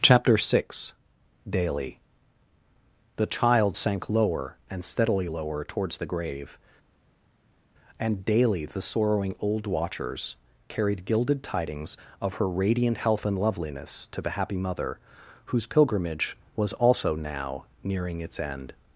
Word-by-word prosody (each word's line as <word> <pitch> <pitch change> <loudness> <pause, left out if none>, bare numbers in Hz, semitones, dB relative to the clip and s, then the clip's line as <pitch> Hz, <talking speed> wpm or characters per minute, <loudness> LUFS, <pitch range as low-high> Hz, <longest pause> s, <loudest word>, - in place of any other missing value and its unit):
CHAPTER 125 -2 +9
six - - +5 0.5
Daily 70 -7 -2 1.2
the 110 - +1
child 115 -5 +3
sank 100 -3 0
lower 105 -11 0
and 90 -1 -5
steadily 100 -4 +1
lower 75 -3 -5
towards - - -2
the - - -5
grave, 75 -5 -6 1.4
and 110 -4 -2
daily 110 -7 +3
the 95 +5 -7
sorrowing 105 -3 +2
old 105 +1 -1
watchers 85 -9 -3 0.3
carried 100 -4 -2
gilded 125 +5 +1
tidings 80 - -3 0.2
of - - -3
her 95 - 0
radiant 115 +6 +1
health 110 -1 +1
and 100 -2 0
loveliness 85 -9 -3
to - - -6
the - - -3
happy 100 - -3
mother, 95 -1 -4 0.5
whose 120 -3 +3
pilgrimage 105 - +2 0.2
was 105 -2 +1
also 120 -9 +4
now 70 -3 -6 0.2
nearing 90 -3 -4
its 80 - 0
end. 70 -2 -6
95 Hz, 125 wpm, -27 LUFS, 80-110 Hz, 1.4 s, CHAPTER